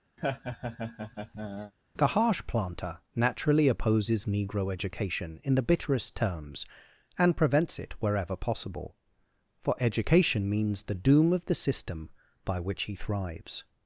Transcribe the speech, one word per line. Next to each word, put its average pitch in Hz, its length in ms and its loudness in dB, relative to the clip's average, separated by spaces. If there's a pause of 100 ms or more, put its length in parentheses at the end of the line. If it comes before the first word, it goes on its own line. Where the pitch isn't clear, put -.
(2000)
The 147 120 4
harsh 226 380 0
planter 90 520 -4 (160)
naturally 143 540 2
opposes 110 580 2
Negro 101 440 0
education 90 720 -4
in 135 120 2
the 131 80 2
bitterest 139 520 0
terms 78 520 -4 (500)
and 180 220 2
prevents 143 400 2
it - 240 -8
wherever 101 340 0
possible; - 600 -6 (640)
for 139 180 2
education 117 680 4
means 104 360 0
the 92 200 -6
doom 151 300 6
of 180 140 -2
the 147 80 0
system 85 560 -2 (340)
by 92 160 -2
which 90 220 -4
he 101 140 -6
thrives. 95 680 -4 (200)